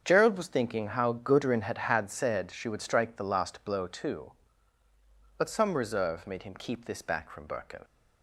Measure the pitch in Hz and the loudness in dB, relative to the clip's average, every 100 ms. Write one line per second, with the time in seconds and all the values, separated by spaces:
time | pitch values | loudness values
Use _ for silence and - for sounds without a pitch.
0 | - 185 226 190 165 139 117 113 104 113 | 8 8 8 4 -2 -2 0 -2 -2 2
1 | 120 117 120 143 139 117 107 113 - 113 | 2 0 4 4 6 0 0 -4 2 0
2 | 98 - 127 104 90 - 120 104 - 120 | 0 -2 0 0 -4 -8 -6 -6 0 2
3 | 117 - 98 98 90 - - 98 90 - | 2 -4 0 0 0 -6 -4 -4 -4 -6
4 | 156 87 65 _ _ _ _ _ _ _ | -6 -6 -10 _ _ _ _ _ _ _
5 | _ _ _ - 117 - 208 160 110 104 | _ _ _ -6 -4 0 0 0 -2 0
6 | 87 82 - 92 104 87 - 117 - 95 | -2 -4 -8 -10 -10 -12 -8 -8 -8 -10
7 | - 80 - - 76 64 - - - _ | -4 -6 -6 -18 -10 -10 -10 -18 -18 _
8 | _ _ | _ _